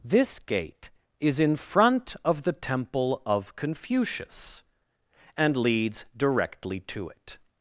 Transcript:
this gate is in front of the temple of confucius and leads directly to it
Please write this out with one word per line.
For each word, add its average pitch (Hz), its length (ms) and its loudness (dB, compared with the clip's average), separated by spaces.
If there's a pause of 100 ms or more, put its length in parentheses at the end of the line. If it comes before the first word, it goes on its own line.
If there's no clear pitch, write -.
this 214 360 2
gate - 500 -6 (300)
is 147 220 2
in 151 160 4
front 233 580 2 (100)
of 151 200 0
the 175 80 0
temple 131 720 -4
of 104 300 -2
confucius - 1040 -6 (760)
and 151 200 2
leads 113 480 0 (120)
directly 98 640 2
to 92 280 -8
it - 300 -18 (220)